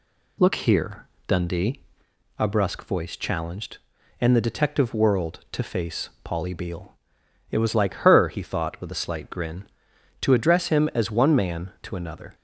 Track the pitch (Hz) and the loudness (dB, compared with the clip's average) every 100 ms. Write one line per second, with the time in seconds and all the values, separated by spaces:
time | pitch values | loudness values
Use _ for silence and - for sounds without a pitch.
0 | _ _ _ - 180 - - 92 - - | _ _ _ 2 2 4 4 4 2 -10
1 | - _ - 92 87 87 101 147 _ _ | -20 _ 0 0 2 0 0 -4 _ _
2 | _ _ _ - 107 107 95 - - 90 | _ _ _ -4 0 0 -2 -4 -6 -6
3 | 85 - - 85 85 92 - - _ _ | -4 -8 -4 -4 -4 -8 -10 -16 _ _
4 | _ _ 123 123 110 - 151 - 120 110 | _ _ 4 4 2 -2 -2 0 -2 2
5 | 110 98 82 - _ - - 95 85 - | 2 2 -4 -8 _ -8 -6 -4 -4 -8
6 | - _ - 82 90 85 90 85 - _ | -12 _ -6 -4 -4 -6 -8 -8 -12 _
7 | _ _ _ _ _ 117 113 113 101 - | _ _ _ _ _ -2 0 2 0 2
8 | 185 151 85 - 90 90 80 - 87 87 | 6 6 4 -4 -4 -4 -4 -6 -10 -8
9 | - 80 - 92 82 87 - _ _ _ | -6 -6 -6 -8 -6 -8 -14 _ _ _
10 | _ _ - 123 151 175 - 151 151 - | _ _ 2 2 4 2 2 0 2 0
11 | 107 110 143 143 92 85 90 _ - 92 | 0 2 4 4 2 -4 -8 _ -10 -8
12 | 85 78 90 - | -8 -10 -14 -16